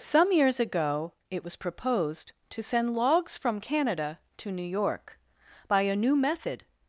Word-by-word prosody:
Some 335 +6 +5
years 270 -7 +5
ago, 160 -7 -1 0.2
it 180 -2 -5
was 175 0 -8
proposed 175 -5 -2 0.2
to 225 - -7
send 235 +1 0
logs 305 +9 +2
from 225 -5 -2
Canada 205 - -1 0.2
to 210 - -8
New 180 -2 -5
York, 195 +3 -3 0.5
by 200 -1 +5
a 200 0 +1
new 250 +8 +3
method. 290 +4 -1
220 Hz, 155 wpm, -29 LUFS, 180-265 Hz, 0.5 s, Some